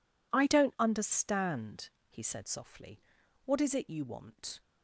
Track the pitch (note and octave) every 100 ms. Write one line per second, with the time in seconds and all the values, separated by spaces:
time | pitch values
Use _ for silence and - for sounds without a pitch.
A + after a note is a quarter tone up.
0 | _ _ _ B3+ C#4 D4 C#4 - A3+ G#3+
1 | G#3 - - G3+ F#3 C3+ G#2+ D#3 - _
2 | _ - A2 G#2+ G#2 - A#2+ - - G#2+
3 | _ _ _ _ - C4+ D4 C4 - D#3+
4 | C3 A#2+ - _ - - _ _